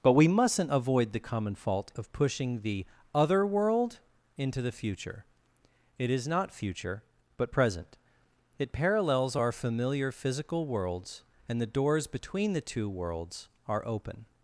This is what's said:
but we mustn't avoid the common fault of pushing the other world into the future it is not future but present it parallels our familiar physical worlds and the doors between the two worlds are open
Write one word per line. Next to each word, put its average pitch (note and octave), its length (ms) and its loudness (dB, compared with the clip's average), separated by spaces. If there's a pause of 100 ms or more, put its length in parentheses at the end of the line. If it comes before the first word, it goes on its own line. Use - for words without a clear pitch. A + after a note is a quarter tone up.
but B2+ 100 8
we D#3 140 10
mustn't F#3+ 440 2
avoid B2 420 2
the A2+ 60 -2
common G#2 360 -4
fault - 400 -2
of - 160 -10
pushing B2+ 500 -2
the G2+ 240 -4 (280)
other F3+ 320 4
world A3 540 0 (380)
into C3+ 240 -2
the A#2+ 100 -2
future - 540 -6 (720)
it B2 120 -2
is C3 180 0
not F3+ 260 -2
future G2 500 -6 (320)
but A#2+ 160 -2
present G2+ 480 0 (600)
it C3+ 160 -4
parallels C#3+ 600 2
our A#2+ 180 2
familiar B2+ 580 -2
physical D3+ 560 -4
worlds F#2 560 -4 (240)
and A#2 140 -2
the A#2 60 0
doors C#3+ 400 2
between G3 460 -2
the E3 80 0
two G#2+ 280 -4
worlds E2+ 600 -6 (180)
are G#2+ 180 -2
open A2 400 -6 (180)